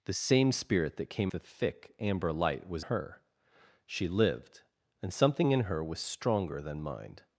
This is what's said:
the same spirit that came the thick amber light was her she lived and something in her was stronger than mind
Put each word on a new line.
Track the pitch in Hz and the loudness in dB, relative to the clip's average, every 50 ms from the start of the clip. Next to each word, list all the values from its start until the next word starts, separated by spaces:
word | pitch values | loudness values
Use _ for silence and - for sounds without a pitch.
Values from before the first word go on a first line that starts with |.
| _ | _
the | - 92 | -6 -6
same | - - - 135 131 135 131 | -4 2 4 4 6 6 4
spirit | 123 - - _ 104 90 80 73 - | 2 0 0 _ 2 2 2 0 -2
that | - 82 - | -6 -8 -6
came | - - 101 92 | -2 -2 -2 -2
the | - 90 | -2 -6
thick | - - - - 123 92 - - - - - - | -10 -12 -6 -2 -2 -2 -2 -6 -20 -20 -12 -6
amber | 110 104 98 92 87 82 | -2 -2 -2 0 0 -2
light | 78 82 87 80 71 - - 92 | 0 2 2 0 0 -2 -6 -8
was | 87 80 | -8 -8
her | - - 120 98 - - - - _ _ _ _ _ _ _ - - - _ _ _ | -4 -2 -4 -4 -4 -6 -16 -20 _ _ _ _ _ _ _ -20 -20 -20 _ _ _
she | - - - 98 | -12 -6 -4 -4
lived | 82 90 104 113 92 65 58 - - - - _ _ _ _ _ _ _ _ | -2 2 4 4 4 2 -2 -10 -18 -20 -20 _ _ _ _ _ _ _ _
and | - 95 | -8 -8
something | - - 139 139 139 - - 139 | 2 4 4 4 4 2 2 4
in | 135 131 | 4 2
her | 113 90 85 78 80 | 2 0 -2 -2 -2
was | 80 82 - | -4 -6 -8
stronger | - - - - - 123 110 101 95 80 64 71 | -8 -10 -10 -4 0 2 2 2 0 -2 -6 -6
than | 73 76 73 76 | -6 -6 -6 -6
mind | 76 73 65 53 53 50 50 - _ _ _ | -6 -6 -8 -8 -12 -14 -16 -20 _ _ _